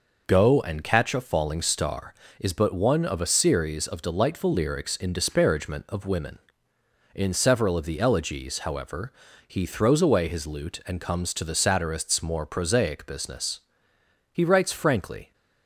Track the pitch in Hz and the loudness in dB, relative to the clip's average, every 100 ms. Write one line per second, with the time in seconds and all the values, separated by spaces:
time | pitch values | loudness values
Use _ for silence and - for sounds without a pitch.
0 | _ _ - 92 110 139 - 78 - 113 | _ _ 2 6 6 4 0 -6 2 2
1 | 127 131 - 80 76 80 - - 76 60 | 4 -4 0 0 0 -2 -2 0 -2 -4
2 | - _ - - 101 87 107 - 107 156 | -12 _ -20 -6 -4 0 0 2 2 2
3 | 165 85 87 - 170 104 78 76 - 87 | 0 -2 0 2 4 2 0 -4 -6 -4
4 | 87 85 131 165 185 98 73 69 - - | -4 0 0 0 0 0 0 -4 -6 -6
5 | 92 87 - - 160 78 - 73 - 107 | -4 -2 0 2 2 2 -4 -10 -6 -8
6 | 95 90 67 - _ _ _ _ _ _ | -2 -4 -4 -14 _ _ _ _ _ _
7 | _ - 98 87 131 123 104 85 78 78 | _ -2 -2 2 2 4 2 0 -2 0
8 | 123 95 76 69 65 - 82 69 - 76 | 2 2 0 -8 -8 -6 -6 -6 -8 -10
9 | 120 _ - - _ 101 87 - 110 151 | -10 _ -20 -20 _ -4 -4 2 4 4
10 | 175 101 82 85 80 76 78 - - 90 | 4 4 2 -4 -6 -8 -8 -10 -8 -6
11 | - 87 90 - 78 80 104 92 82 80 | -2 -2 -2 -6 -4 0 2 2 0 -4
12 | - - 80 80 76 - 82 120 90 71 | -2 -2 -2 -4 -4 -4 2 2 2 -4
13 | - 67 - 65 - - _ _ _ _ | -12 -10 -10 -6 -6 -8 _ _ _ _
14 | _ _ _ - 170 190 180 - 160 117 | _ _ _ -2 4 4 2 0 2 2
15 | - 53 - _ _ _ | -2 -14 -16 _ _ _